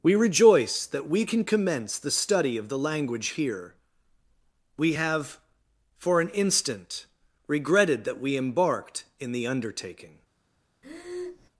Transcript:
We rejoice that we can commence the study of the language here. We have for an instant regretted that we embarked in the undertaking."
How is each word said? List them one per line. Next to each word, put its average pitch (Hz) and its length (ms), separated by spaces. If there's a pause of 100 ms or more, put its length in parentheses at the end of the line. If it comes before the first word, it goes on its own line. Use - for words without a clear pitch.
We 180 120
rejoice 208 720
that 139 200
we 190 180
can 226 180
commence 175 560
the 147 100
study 127 480
of 107 120
the 135 100
language 139 500
here. 101 460 (1000)
We 156 160
have 156 480 (580)
for 175 240
an 175 80
instant 185 760 (420)
regretted 147 580
that 127 160
we 135 160
embarked 131 680 (140)
in 123 140
the 120 120
undertaking." 104 760 (1400)